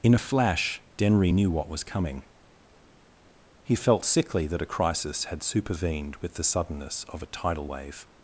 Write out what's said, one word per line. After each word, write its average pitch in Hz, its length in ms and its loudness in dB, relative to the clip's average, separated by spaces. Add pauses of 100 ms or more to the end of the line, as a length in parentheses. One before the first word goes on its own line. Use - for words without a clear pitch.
In 120 120 8
a 120 40 8
flash - 640 0 (140)
Denry 101 380 4
knew 95 180 4
what 82 200 -2
was 78 140 -8
coming. 73 420 -6 (1400)
He 127 100 2
felt 113 320 4
sickly 98 400 0
that 80 160 -4
a - 140 -6
crisis 82 500 -2
had 82 160 -8
supervened 80 760 -4
with - 180 -10
the 82 80 -4
suddenness 76 640 -4
of 80 140 -12
a - 80 -14
tidal 78 360 -4
wave. 69 400 -12 (180)